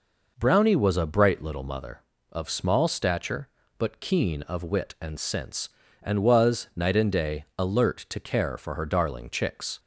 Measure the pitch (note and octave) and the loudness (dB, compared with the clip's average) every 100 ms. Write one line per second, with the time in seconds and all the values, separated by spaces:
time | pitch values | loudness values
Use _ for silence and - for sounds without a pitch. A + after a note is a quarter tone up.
0 | _ _ _ - A#2+ F#3 A3 F3+ G2+ F2 | _ _ _ 0 4 6 6 6 4 2
1 | D#2+ F2+ G2+ - D#2 C#2+ C#2 C2+ C2 - | 0 4 4 4 -4 -6 -6 -8 -10 -16
2 | _ _ _ E2 D#2 - F#2 G#2+ D#3+ - | _ _ _ -8 -6 -4 0 2 2 0
3 | F#2 E2+ - B2+ C#3+ _ _ _ A2+ _ | -2 -2 -4 -8 -10 _ _ _ -4 _
4 | - F#3 G2 D2+ - F2 E2+ F#2+ - - | -2 0 2 -2 -6 -6 -2 -2 -2 -10
5 | D#2 D2+ - F2+ C2+ - - _ _ _ | -10 -8 -6 -6 -6 -10 -12 _ _ _
6 | - G#2 G#2+ A#2 A#2 A#2 - - F2 G2+ | -2 2 4 6 4 0 -8 -2 2 2
7 | G#2+ F#2 D2+ D2+ - - F#2 A2 A2+ - | 2 0 -2 -6 -8 -4 -2 2 0 -2
8 | - G#2 - A#2+ D#2+ B1 - D2 D#2 F2+ | -10 -12 -4 -2 -2 -6 -8 -6 -2 0
9 | D#2+ A#1+ A1+ - - - - - | 0 -4 -10 -6 -6 -6 -12 -12